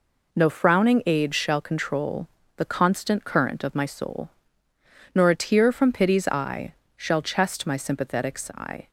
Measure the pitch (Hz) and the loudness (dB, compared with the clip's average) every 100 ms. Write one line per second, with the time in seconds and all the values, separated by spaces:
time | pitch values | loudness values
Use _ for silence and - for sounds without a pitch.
0 | _ _ _ - 160 - 180 175 226 247 | _ _ _ 2 2 4 4 4 4 4
1 | - 156 147 143 - 147 - 156 - 143 | 2 0 0 -2 -2 -4 -2 -6 -2 -4
2 | 147 - 170 _ _ - - - 185 196 | -4 -6 -10 _ _ -8 -8 2 2 2
3 | - 208 - 165 123 - 139 143 143 - | -2 -4 0 0 0 -2 -6 -4 -6 -6
4 | - - 165 _ _ _ _ _ _ - | -8 -8 -12 _ _ _ _ _ _ -20
5 | - 190 175 165 - 214 233 - 262 - | -4 4 4 4 2 4 4 4 0 2
6 | 190 190 - 143 131 - - _ _ _ | 2 2 0 -4 -4 -8 -10 _ _ _
7 | - 160 - - 185 - - 135 - 139 | -2 -2 -2 0 0 -2 -6 -6 -4 -6
8 | 135 123 131 - - - - - - | -4 -4 -6 -8 -14 -12 -12 -12 -14